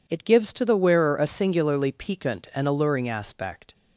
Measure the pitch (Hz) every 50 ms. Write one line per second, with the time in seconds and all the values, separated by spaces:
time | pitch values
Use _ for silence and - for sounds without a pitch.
0 | _ _ 170 165 _ - 226 233 214 - - - 254 214 226 196 185 180 170 170
1 | 160 147 143 - 151 151 - - 202 190 175 170 156 151 143 143 139 139 - -
2 | - - 190 _ - 135 110 90 - - - 135 139 143 143 143 151 147 143 131
3 | 123 120 113 107 104 - - - 92 95 85 _ - - - _ _ _ _